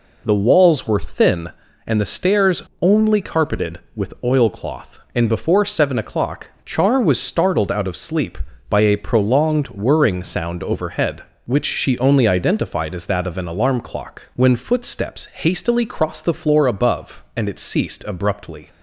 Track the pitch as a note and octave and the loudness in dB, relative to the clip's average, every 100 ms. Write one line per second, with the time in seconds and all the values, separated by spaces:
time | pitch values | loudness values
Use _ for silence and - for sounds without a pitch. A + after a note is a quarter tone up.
0 | _ _ A2 G#2 G#2 D#3+ F3+ D3 - G#2 | _ _ 0 2 4 6 6 4 0 0
1 | - - G#3 F2 E2+ - _ _ - A2 | -2 2 2 2 -6 -14 _ _ -4 -2
2 | G#2 - F3+ G#3 F#3+ E3+ - _ F3+ G#3+ | 0 -2 0 2 2 0 -8 _ 2 4
3 | G#3+ G#3+ - D#3+ D#3 - E2+ F2 _ A2 | 4 0 0 -2 -2 -2 -4 -6 _ -6
4 | F#2+ - B2 C3 A#2 - D#2 B1+ - - | -6 -4 0 2 2 0 -8 -10 -14 -20
5 | _ A#2+ A#2 G#2+ - G3 G3 - C#3+ B2 | _ -2 0 0 2 2 2 0 0 0
6 | - E3 F#2+ E2 - _ - - F#3 C4 | -4 -4 -4 -6 -16 _ -8 0 2 2
7 | G3+ B2+ - - F#3+ D3 G2 G2+ F#2+ - | 2 2 0 0 0 0 0 -2 -4 -6
8 | - D#3+ F#2+ - - - - G#2 G#2+ G2+ | -4 -2 -4 -6 -8 -8 -2 2 4 2
9 | - A2+ G2+ C3 D#3 D#3 C#3+ G2 G#2+ D#3 | 0 0 2 2 2 0 -2 -2 2 4
10 | B2+ F2+ F2 F#2+ E2+ F2 D#2+ G2 F2 - | 2 0 -4 -4 -4 -6 -4 -4 -4 -2
11 | A2 D2+ - _ - C#3 - - - B2 | -4 -4 -20 _ -2 -2 -2 -2 -2 2
12 | C3 C#3+ A2+ F#2 A#2+ G#3 G#2+ E2+ D#2+ F2 | 4 4 4 2 2 0 -2 -4 -4 -6
13 | - F#2 F2 E2+ F2 F2 B2+ B2+ - D2 | -4 -2 -2 -6 -6 -2 0 0 -4 -10
14 | - - - - B2+ A#2+ - A#3+ - - | -10 -16 -14 0 2 2 0 -2 -2 -4
15 | F2 - - - E3 F#3 - A#3+ A#3 - | -6 -6 -10 -2 -2 0 0 0 -2 -2
16 | D#3 - - D3 D3+ D3+ C3+ G2+ A#2+ D#2+ | -4 -2 -4 -2 2 2 2 2 0 0
17 | - - - - G#2 - - E3+ F2+ - | -6 -20 -10 -4 -4 -4 -4 -2 -2 -6
18 | - F2+ G2+ G2 - D#2 D2+ _ | -6 -2 -2 -4 -10 -14 -16 _